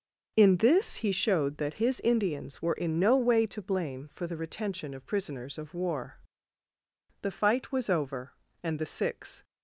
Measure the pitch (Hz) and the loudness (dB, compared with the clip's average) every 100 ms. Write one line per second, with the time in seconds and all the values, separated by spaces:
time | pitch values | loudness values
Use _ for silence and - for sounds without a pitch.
0 | _ _ _ - 202 185 233 349 - - | _ _ _ 6 6 8 6 4 0 -4
1 | 214 185 - 180 143 147 147 - 233 254 | -2 -2 0 2 0 -2 -4 0 -2 2
2 | 233 233 196 143 139 - 170 - 170 160 | 0 2 0 -4 -8 -4 -4 0 0 2
3 | 196 262 240 226 220 - 185 190 156 131 | 4 4 4 2 2 -4 -2 -2 -2 -6
4 | 147 - 131 160 165 - 214 185 143 135 | -12 -8 -6 -4 -6 -4 -4 -4 -6 -8
5 | - 208 175 135 127 156 151 175 180 147 | -4 -4 -2 -6 -6 -8 -6 -4 -2 -2
6 | 131 - - _ _ _ _ _ _ _ | -6 -14 -20 _ _ _ _ _ _ _
7 | _ _ 196 - 208 247 - 262 240 170 | _ _ -8 0 2 2 0 -4 0 0
8 | 139 131 127 _ _ _ 170 156 151 - | 0 -6 -8 _ _ _ -4 -2 -4 -2
9 | 175 - - - _ _ | -4 -4 -16 -18 _ _